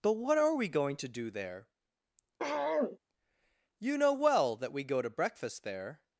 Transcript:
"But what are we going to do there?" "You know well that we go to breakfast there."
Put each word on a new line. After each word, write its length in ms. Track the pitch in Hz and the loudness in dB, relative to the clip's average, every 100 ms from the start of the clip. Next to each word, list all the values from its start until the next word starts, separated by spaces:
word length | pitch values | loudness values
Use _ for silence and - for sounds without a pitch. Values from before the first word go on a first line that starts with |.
"But 120 | 208 | 2
what 240 | 220 247 302 | 0 2 4
are 180 | 302 | 4
we 120 | 311 208 | 2 0
going 280 | 151 143 139 | 2 0 -2
to 100 | 135 | -8
do 220 | 120 113 | -6 -6
there?" 380 | 104 92 92 107 _ _ _ _ _ _ _ 285 294 294 311 240 - _ _ _ _ _ _ _ _ | -6 -8 -8 -16 _ _ _ _ _ _ _ -4 -2 0 0 -2 -6 _ _ _ _ _ _ _ _
"You 160 | 233 285 | -4 2
know 160 | 285 | 2
well 460 | 277 302 254 131 110 | 4 4 4 2 0
that 160 | 127 | -4
we 100 | 139 | -4
go 180 | 135 131 | -2 -2
to 80 | 117 | -2
breakfast 540 | 107 202 - 117 - | -2 -4 -4 -10 -8
there." 400 | 107 95 98 151 _ | -8 -8 -8 -12 _